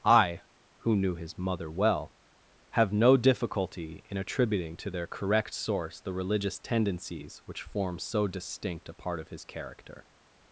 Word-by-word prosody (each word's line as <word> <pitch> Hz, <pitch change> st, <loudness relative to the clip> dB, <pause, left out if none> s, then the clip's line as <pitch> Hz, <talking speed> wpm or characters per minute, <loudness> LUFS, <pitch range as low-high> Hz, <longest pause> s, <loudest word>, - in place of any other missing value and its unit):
I, 105 Hz, -8 st, +7 dB, 0.4 s
who 115 Hz, -2 st, +2 dB
knew 95 Hz, -2 st, +2 dB
his 85 Hz, -1 st, -9 dB
mother 90 Hz, -3 st, -3 dB
well, 100 Hz, +6 st, +2 dB, 0.6 s
have 115 Hz, -4 st, +4 dB
no 120 Hz, +6 st, +8 dB
difficulty 95 Hz, -10 st, +1 dB
in 100 Hz, -, -4 dB
attributing 95 Hz, -5 st, 0 dB
to 100 Hz, -, -6 dB
their 90 Hz, -2 st, -4 dB
correct 105 Hz, +5 st, 0 dB
source -, -, -2 dB
the 95 Hz, -, -6 dB
religious 100 Hz, +1 st, -1 dB
tendencies 95 Hz, -8 st, -2 dB
which -, -, -8 dB
form 95 Hz, -4 st, -3 dB
so 105 Hz, +1 st, 0 dB
distinct 90 Hz, -2 st, -6 dB
a -, -, -10 dB
part 90 Hz, -2 st, -5 dB
of 80 Hz, -, -10 dB
his -, -, -12 dB
character. -, -, -12 dB
95 Hz, 155 wpm, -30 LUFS, 90-105 Hz, 0.6 s, no